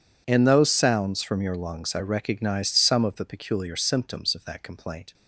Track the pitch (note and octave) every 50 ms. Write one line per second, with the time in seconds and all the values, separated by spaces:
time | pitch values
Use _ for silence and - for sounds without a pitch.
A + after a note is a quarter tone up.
0 | _ _ _ _ _ - B2 B2 B2 C3 C3+ C#3+ D3+ - - - - B2+ A#2 G#2+
1 | G2 G2 G2 - - - G#2+ G2 G2 F#2+ F2+ F2 F2 E2 E2 E2 D#2+ - - F2+
2 | G2 F#2+ G#2+ G#2 _ - G#2+ G2 A2 G#2 G2 G2 G2 - - - - - C3 A#2+
3 | A#2 G#2 - - F#2+ - - - - - A2+ F#2+ F#2 F2 E2 - - - D3 B2+
4 | B2 - - - F2 - - - _ - F#2 - - - F2+ F2+ _ F2+ E2 D#2+
5 | F#2 - _ _ _